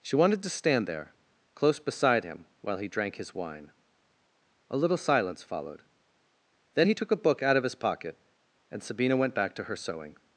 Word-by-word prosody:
She - - -3
wanted 190 +7 +5
to 190 - -4
stand 135 - +2
there, 75 -3 -8 0.4
close 150 +1 +3
beside 150 - +3
him, - - -13 0.2
while 100 -2 -4
he 100 +1 -6
drank 100 +1 -3
his - - -11
wine. 75 -4 -9 1.0
A 130 - -2
little 175 +5 +3
silence 140 - +1
followed. - - -9 0.9
Then 160 +3 +5
he 210 +5 +5
took 220 0 -5
a 220 - +5
book 150 -8 +2
out 135 0 +5
of 135 - +3
his 130 - -2
pocket, - - -4 0.5
and - - -10
Sabina 130 +1 +1
went 130 -1 +1
back 100 -2 0
to - - -7
her - - -6
sewing. 75 -2 -9
130 Hz, 190 wpm, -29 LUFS, 100-160 Hz, 1.0 s, wanted